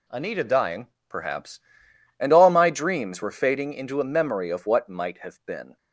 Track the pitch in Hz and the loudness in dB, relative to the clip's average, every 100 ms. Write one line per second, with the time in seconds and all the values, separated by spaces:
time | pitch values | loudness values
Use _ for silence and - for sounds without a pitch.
0 | _ 123 180 202 117 131 98 90 123 _ | _ -10 -8 -6 0 0 0 -6 -12 _
1 | _ 90 82 73 - - _ _ _ _ | _ -10 -6 -8 -10 -20 _ _ _ _
2 | _ _ 139 160 185 175 170 143 165 175 | _ _ 6 8 8 6 2 0 -4 -4
3 | 101 90 104 - 135 135 143 139 131 139 | -6 -8 -10 -2 -2 0 -6 -10 -6 -4
4 | 135 156 151 101 87 90 107 113 - 90 | -2 -2 -2 -4 -4 -4 0 0 0 -8
5 | 87 90 90 - - 82 64 62 _ | -8 -8 -16 -16 -12 -12 -12 _ _